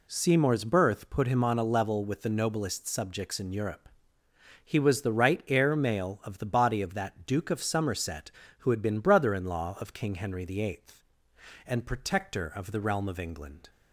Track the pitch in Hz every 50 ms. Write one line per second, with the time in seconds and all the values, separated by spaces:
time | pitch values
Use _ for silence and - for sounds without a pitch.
0 | _ _ - - - 175 170 165 151 131 120 107 104 113 156 180 175 123 104 -
1 | - _ - - 135 123 135 123 123 120 117 117 113 113 117 117 110 110 107 104
2 | 104 101 101 - - 113 107 107 113 113 107 110 101 92 - - - - - -
3 | 107 95 90 101 92 - - - 98 92 95 104 104 98 80 - _ - - _
4 | _ _ _ _ _ _ _ _ _ - - - _ - - 151 139 143 131 -
5 | - 120 110 113 117 135 170 - - - 135 131 135 147 156 151 139 123 107 98
6 | 92 92 101 - - 110 98 - 110 104 - 120 120 120 113 104 98 87 92 107
7 | 95 - _ - - - 131 151 - - 175 - - - - 160 160 143 104 -
8 | - - 82 87 - - _ - - - _ _ - 131 117 113 101 110 107 107
9 | 104 185 202 190 143 110 98 95 90 92 87 82 85 87 98 - 110 - _ -
10 | - 104 98 90 98 98 92 92 92 87 95 101 110 104 85 - _ - - -
11 | _ _ _ _ _ _ _ _ - - - - - - 127 120 117 - 127 123
12 | - - 196 190 190 - - 104 85 78 - 101 92 98 101 110 101 107 101 101
13 | 101 101 90 90 87 82 82 76 73 71 71 82 - - _ _ _ _